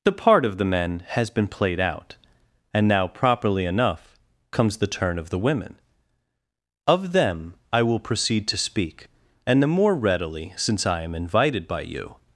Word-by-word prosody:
The 205 - +5
part 205 - +5
of 100 -5 -3
the 100 - 0
men 85 -2 -2
has 115 -2 -1
been 110 -2 0
played 95 -2 -2
out, 90 -5 -3 0.6
and 105 0 +3
now 100 -3 +3
properly 115 -4 +1
enough 85 - -1 0.3
comes 110 -3 +1
the 100 - 0
turn 90 -3 -2
of 80 0 -11
the 90 - -3
women. - - -2 1.1
Of 185 +1 +3
them 85 - +1 0.2
I 115 0 +4
will 115 -1 +1
proceed 110 -1 -1
to - - +1
speak, 90 - -3 0.4
and 125 +2 +5
the 140 - +3
more 195 +6 +4
readily 90 - -2
since 105 -5 0
I 85 -2 -1
am 85 +1 -8
invited 85 +1 0
by - - -5
you. - - -10
100 Hz, 175 wpm, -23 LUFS, 90-120 Hz, 1.1 s, The